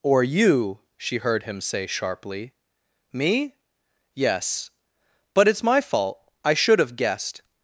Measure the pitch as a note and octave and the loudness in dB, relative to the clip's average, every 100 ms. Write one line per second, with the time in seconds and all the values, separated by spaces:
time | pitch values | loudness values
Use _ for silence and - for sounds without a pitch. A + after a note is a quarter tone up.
0 | C#3+ C3+ B2+ D#3+ A3 C3+ G#2 G2 _ _ | 4 2 2 4 4 4 0 -8 _ _
1 | - A#2+ B2 A2+ A2 G2 - G#2+ F#2+ - | -8 -4 -2 -2 -4 -8 -6 -6 -6 -6
2 | F#2+ F2+ G2+ G2 A#2+ _ _ _ _ _ | -6 -8 -10 -10 -12 _ _ _ _ _
3 | _ B2 D3+ A#3+ C#4+ _ _ _ _ _ | _ -4 -2 -2 -4 _ _ _ _ _
4 | _ - B2+ F#2 - - - _ _ _ | _ -2 -2 0 -4 -6 -8 _ _ _
5 | _ _ _ F#3+ G#3 G#3 A3+ C4+ - A2+ | _ _ _ 4 4 2 0 0 2 -2
6 | G2 - _ _ D3+ D3+ - F#3+ C3 A#2+ | -2 -8 _ _ -2 0 4 4 4 0
7 | A#2 F#2+ - - _ _ | -2 -2 -8 -12 _ _